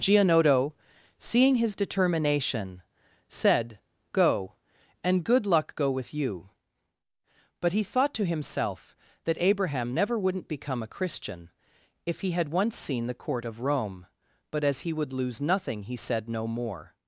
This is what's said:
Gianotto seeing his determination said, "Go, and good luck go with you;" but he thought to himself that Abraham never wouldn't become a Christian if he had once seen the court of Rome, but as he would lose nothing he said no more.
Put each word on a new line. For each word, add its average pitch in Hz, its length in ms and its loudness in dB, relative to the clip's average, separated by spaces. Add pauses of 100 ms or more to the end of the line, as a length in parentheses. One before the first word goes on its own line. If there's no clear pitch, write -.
Gianotto 165 720 4 (460)
seeing 254 380 4
his 226 180 0
determination 147 1040 0 (480)
said, 120 480 0 (360)
"Go, 123 420 2 (480)
and 180 200 2
good 226 220 4
luck 170 300 2
go 139 160 0
with 131 200 -4
you;" 107 380 -4 (1080)
but 170 120 0
he 208 120 0
thought 269 320 0
to 214 100 -2
himself 139 680 -4 (300)
that 165 140 0
Abraham 160 540 0
never 202 240 0
wouldn't 185 300 -2
become 139 340 -4
a 113 60 -6
Christian 90 640 -8 (560)
if 170 160 -4
he 190 80 -2
had 170 180 -2
once 185 300 -2
seen 120 300 -2
the 123 60 -4
court 123 320 -4
of 113 140 -6
Rome, 113 480 -2 (460)
but 151 100 -2
as 143 180 0
he 165 120 -4
would 151 200 -2
lose 127 280 -4
nothing 143 420 -2
he 120 140 -8
said 113 320 -4
no 113 180 -2
more. 113 480 -6 (120)